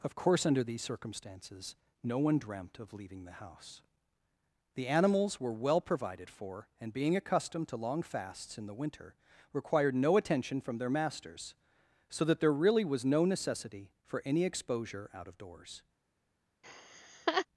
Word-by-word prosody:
Of 145 Hz, -, -5 dB
course 175 Hz, -1 st, +4 dB
under 135 Hz, -4 st, +4 dB
these 115 Hz, 0 st, -7 dB
circumstances 100 Hz, -5 st, -9 dB, 0.3 s
no 120 Hz, 0 st, -2 dB
one 150 Hz, +2 st, +4 dB
dreamt 105 Hz, 0 st, -11 dB
of 110 Hz, -3 st, -14 dB
leaving 95 Hz, -2 st, -14 dB
the 90 Hz, -, -16 dB
house. -, -, -16 dB, 0.9 s
The 130 Hz, -1 st, -6 dB
animals 195 Hz, +7 st, +4 dB
were 125 Hz, -3 st, -3 dB
well 140 Hz, +10 st, +2 dB
provided 90 Hz, -, -4 dB
for, 100 Hz, +1 st, -13 dB
and 115 Hz, -2 st, -10 dB
being 145 Hz, +6 st, +2 dB
accustomed 175 Hz, -4 st, -1 dB
to 125 Hz, -, -7 dB
long 115 Hz, +8 st, -3 dB
fasts 95 Hz, -, -9 dB
in 110 Hz, -, -10 dB
the 105 Hz, -, -11 dB
winter, 145 Hz, +5 st, -8 dB, 0.4 s
required 145 Hz, 0 st, +2 dB
no 145 Hz, +9 st, +5 dB
attention 135 Hz, -, 0 dB
from 125 Hz, -4 st, -6 dB
their 125 Hz, 0 st, -3 dB
masters, 140 Hz, -, -3 dB, 0.6 s
so 165 Hz, -, -1 dB
that 165 Hz, 0 st, +3 dB
there 155 Hz, -1 st, +5 dB
really 210 Hz, +9 st, +5 dB
was 135 Hz, -5 st, -2 dB
no 150 Hz, +5 st, +5 dB
necessity 110 Hz, -, -3 dB
for -, -, -6 dB
any 150 Hz, +5 st, +2 dB
exposure 115 Hz, -, -4 dB
out 90 Hz, -1 st, -13 dB
of 90 Hz, -2 st, -18 dB
doors. 90 Hz, -3 st, -16 dB
130 Hz, 155 wpm, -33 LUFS, 105-155 Hz, 0.9 s, no